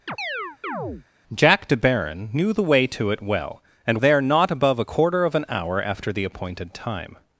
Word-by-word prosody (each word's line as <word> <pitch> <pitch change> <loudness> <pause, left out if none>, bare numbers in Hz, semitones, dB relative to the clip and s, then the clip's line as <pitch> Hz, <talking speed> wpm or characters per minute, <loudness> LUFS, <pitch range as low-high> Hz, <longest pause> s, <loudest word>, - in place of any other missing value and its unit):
Jack - - +5
De - - +3
Baron 110 - -1
knew 175 - +1
the 215 -1 0
way 135 -6 +4
to 110 -5 -3
it 105 - -5
well, 100 -3 -4 0.2
and 115 -1 +2
there 140 +1 +6
not 155 +7 +3
above 140 -6 +2
a 115 - 0
quarter 175 +7 +1
of 165 - -1
an 155 -1 0
hour 95 -1 -3
after 100 +1 -5
the 100 -1 -3
appointed 90 -2 -9
time. - - -9
120 Hz, 180 wpm, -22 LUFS, 100-150 Hz, 0.2 s, there